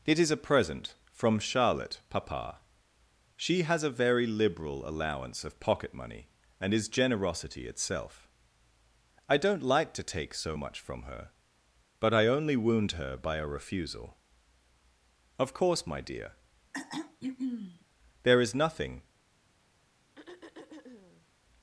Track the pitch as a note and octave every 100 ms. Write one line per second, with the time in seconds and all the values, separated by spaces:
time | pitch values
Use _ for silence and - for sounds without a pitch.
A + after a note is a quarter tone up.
0 | - D#3 E3 D3+ - C#3+ F2 C2+ - -
1 | _ - A#2 A2 - B2+ A#2 D2 - -
2 | _ G2+ - C#2 A1+ - _ _ _ _
3 | _ _ _ - - F3+ D#3 E3+ D3+ B2
4 | B2 B2 A#2+ G#2+ G#2+ E2 D#2 C#2 B1 D#2
5 | D#2 C#2+ B1+ - D#2 - - G2+ - -
6 | A#1+ A1+ - _ _ _ F#2+ A2 G#2 -
7 | C3 A2 F#2+ E2+ C#2+ - A#1 - - E2+
8 | G#1 - - _ _ _ _ _ _ _
9 | _ _ - D3 G3 G3 C3 C#3 D#3 -
10 | - F2+ C#2+ - E2 D2+ C2+ - - B1+
11 | B1 B1 - _ _ _ _ _ _ _
12 | A2 A2 A2 C#3 D#3 C3 A2 A2+ G2+ F2+
13 | C2+ C2 D#2+ D#2 D2+ C#2+ - F#2+ D#2 A1
14 | A1+ _ _ _ _ _ _ _ _ _
15 | _ _ _ - C3 - F#3 E3 - C#2
16 | - B1 G#1 _ _ _ _ C#4 - C#4
17 | - _ B3+ B3+ C4 A#3+ F#3+ E3+ _ _
18 | _ _ B2 B2 A#2 C3 D#3+ - C2+ B1+
19 | _ _ _ _ _ _ _ _ _ _
20 | _ - E4 F4+ E4 - - D4+ B3+ A3+
21 | F3+ E3 E3 _ _ _